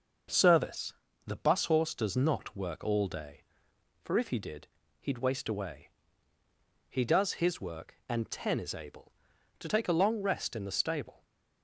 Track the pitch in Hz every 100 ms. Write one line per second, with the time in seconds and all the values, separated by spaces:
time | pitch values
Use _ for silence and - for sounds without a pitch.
0 | _ _ - - 185 165 98 - - -
1 | _ _ - 104 147 185 - 160 160 -
2 | 107 127 143 117 - 98 92 - 107 104
3 | 98 82 73 73 _ _ _ _ _ _
4 | - 196 240 117 90 76 - _ _ _
5 | - 120 127 135 - 104 92 71 - _
6 | _ _ _ _ _ _ _ _ _ 131
7 | 120 170 202 - 175 - 92 82 - _
8 | - 120 110 - 226 143 90 87 76 -
9 | - _ _ _ _ _ 156 214 - 165
10 | 202 226 196 - - 113 98 - - 160
11 | - - _ _ _ _